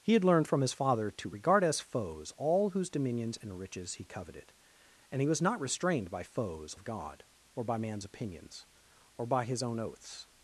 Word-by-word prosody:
He 220 - +4
had 230 - +7
learned 170 -4 +7
from 160 -4 +3
his 130 -1 +3
father 125 -8 +2
to - - -8
regard 175 - +5
as 155 -4 +4
foes 80 - -6
all 185 +8 +4
whose 185 -2 -1
dominions 120 -7 -2
and 95 -4 -11
riches 95 -1 -7
he - - -12
coveted; - - -13 0.6
and 135 - -1
he 140 - +4
was 160 +1 +3
not 190 +3 +3
restrained 135 - +1
by - - -6
foes 75 -1 -6
of - - -19
God, - - -8 0.3
or - - -3
by 115 -1 -1
man's 110 -2 -5
opinions, 100 - -11 0.5
or 120 - -4
by 125 0 +2
his 125 +1 -2
own 115 -2 -3
oaths. 110 - -9
125 Hz, 200 wpm, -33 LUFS, 105-160 Hz, 0.6 s, had